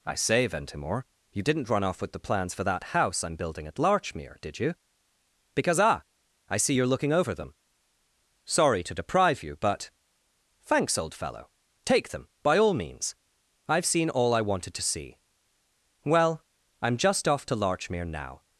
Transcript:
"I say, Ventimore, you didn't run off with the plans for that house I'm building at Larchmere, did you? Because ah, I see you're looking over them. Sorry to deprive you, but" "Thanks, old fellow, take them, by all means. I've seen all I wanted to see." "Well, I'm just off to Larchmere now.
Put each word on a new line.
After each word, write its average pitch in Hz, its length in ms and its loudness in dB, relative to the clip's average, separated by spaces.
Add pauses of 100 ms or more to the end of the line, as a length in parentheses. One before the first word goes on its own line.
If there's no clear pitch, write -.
"I - 100 -6
say, 117 320 2
Ventimore, 76 560 -6 (280)
you 101 120 -4
didn't 147 260 0
run 104 140 2
off 92 180 -2
with 98 100 -6
the 95 80 -12
plans 95 340 -2
for 101 100 -6
that 92 320 -2
house 131 280 2
I'm 85 120 -6
building 80 320 -6
at - 120 -10
Larchmere, 151 640 -2
did 78 180 -10
you? 143 140 0 (800)
Because 165 240 2
ah, 196 220 4 (480)
I 98 80 0
see 143 160 2
you're 127 180 4
looking 139 220 0
over 156 220 2
them. 82 200 -10 (920)
Sorry 127 380 4
to - 100 -10
deprive 170 500 2
you, 73 140 -10
but" - 320 -2 (760)
"Thanks, 269 340 0
old 80 160 -6
fellow, 60 360 -10 (360)
take - 240 2
them, - 180 -12 (160)
by 151 140 4
all 214 160 4
means. 76 420 -6 (540)
I've 160 160 2
seen 165 240 2
all 123 240 2
I 113 80 4
wanted 98 320 -2
to - 80 -8
see." 69 360 -6 (840)
"Well, 165 380 2 (400)
I'm 120 160 0
just 190 280 2
off 143 200 0
to 127 100 -2
Larchmere 92 520 -2
now. 69 340 -10 (180)